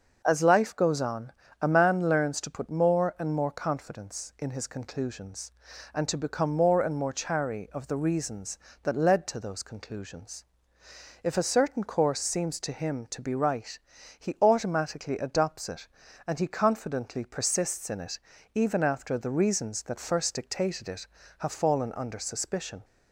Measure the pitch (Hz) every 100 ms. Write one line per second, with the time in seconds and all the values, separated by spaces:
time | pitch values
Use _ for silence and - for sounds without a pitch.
0 | _ _ - 156 165 190 220 - 175 147
1 | 123 117 120 _ _ _ 151 165 180 185
2 | 170 156 147 143 - - 123 160 170 175
3 | 180 - 156 151 143 - 165 143 - -
4 | 101 - - - 139 127 - 131 123 -
5 | 131 117 98 98 - _ - - - -
6 | 151 151 147 - 151 151 175 180 165 147
7 | 139 131 - 160 139 110 - 143 135 143
8 | 160 165 147 104 95 - - - - 131
9 | 165 190 - 120 101 95 - 107 - 107
10 | 95 85 101 - _ _ _ _ - -
11 | - - 175 180 165 247 277 - 196 -
12 | 147 139 - 175 170 - - 131 156 135
13 | 117 - 131 127 147 127 - - _ -
14 | - - - - 214 226 196 160 156 -
15 | - 135 135 156 156 - - 82 - _
16 | - - - 156 175 - 214 220 160 170
17 | - 127 117 - - - 175 - - 101
18 | 85 - _ - _ 214 226 196 151 135
19 | - 127 123 139 208 202 110 107 - 120
20 | - 170 - - - - 185 175 110 92
21 | - _ - _ 156 - 160 147 117 -
22 | 123 107 - - - 185 - 95 - _
23 | _